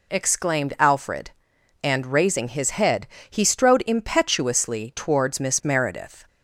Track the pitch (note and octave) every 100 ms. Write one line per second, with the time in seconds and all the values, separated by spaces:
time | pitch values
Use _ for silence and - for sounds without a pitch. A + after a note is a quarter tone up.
0 | _ F#3+ - - F3+ D#3 C#3 - D3 C#3
1 | - D2 - _ _ _ _ _ C#3+ C3+
2 | B2+ C#3 F#3 - A#2 C#3+ C3 - G3+ G#2+
3 | - - - - G3+ - B3+ B3+ - A#3
4 | - E4 E4 - B2 A#2+ - A2+ A2+ -
5 | - C#3+ C3 - C3+ - D3+ C3+ A#2+ F2+
6 | - - - _